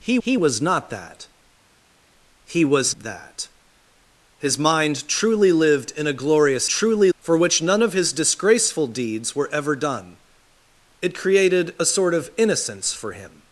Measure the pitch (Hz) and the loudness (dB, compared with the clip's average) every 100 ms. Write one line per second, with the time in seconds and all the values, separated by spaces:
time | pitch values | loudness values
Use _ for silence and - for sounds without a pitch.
0 | - 247 226 254 156 110 160 170 - 104 | 0 0 0 2 2 0 0 -2 -4 -14
1 | 85 - - _ _ _ _ _ _ _ | -14 -20 -20 _ _ _ _ _ _ _
2 | _ _ _ _ - 170 151 139 123 - | _ _ _ _ -6 0 2 2 2 -4
3 | 113 90 - - - _ _ _ _ _ | -10 -14 -16 -16 -16 _ _ _ _ _
4 | _ _ _ _ 143 135 151 160 151 135 | _ _ _ _ -4 0 2 2 0 -2
5 | - - 214 220 190 165 156 143 120 - | -6 -2 0 4 4 4 4 2 -2 -4
6 | 151 131 139 156 147 127 - - 220 214 | -4 -2 0 4 4 2 -2 0 0 4
7 | 190 - - 165 170 - 165 208 226 185 | 2 2 0 2 2 2 2 2 2 0
8 | 165 131 156 - 190 233 - - 139 113 | -2 -2 -2 0 2 2 2 -2 -4 -4
9 | 117 110 117 143 143 151 143 139 147 120 | -4 -4 -6 -4 -4 -4 -2 -2 -4 -6
10 | 90 85 _ _ _ _ _ _ _ _ | -10 -20 _ _ _ _ _ _ _ _
11 | 180 - 190 196 190 180 170 - 170 - | -6 -4 2 4 4 2 -2 -2 -2 0
12 | 180 170 - - 220 - - 101 - - | 0 0 -4 0 0 0 -4 -8 -8 -8
13 | 110 95 90 78 _ | -12 -12 -20 -20 _